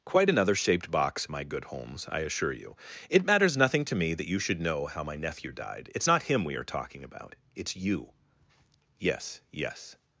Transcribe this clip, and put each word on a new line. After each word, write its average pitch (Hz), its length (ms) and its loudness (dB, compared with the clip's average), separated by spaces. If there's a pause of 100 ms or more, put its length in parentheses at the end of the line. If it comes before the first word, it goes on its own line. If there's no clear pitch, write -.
Quite 190 280 6
another 101 260 6
shaped 90 360 2
box, 73 380 0
my 73 140 -6
good 71 220 -6
Holmes, 64 460 -10
I 78 100 -2
assure 76 320 -2
you. 50 240 -12 (340)
It 185 140 6
matters 196 320 4
nothing 135 280 4
to 135 120 -2
me 82 180 2
that 78 140 -4
you 92 100 2
should 90 220 -2
know 78 260 0
how 78 160 -6
my 76 140 -6
nephew 78 340 -6
died. 55 440 -10
It's - 140 0
not 170 180 4
him 123 200 2
we 73 100 -2
are 60 100 -6
talking - 380 -8
about. - 320 -14 (200)
It's - 200 -6
you." 92 380 -2 (880)
"Yes, - 420 -2 (100)
yes." - 460 -8 (240)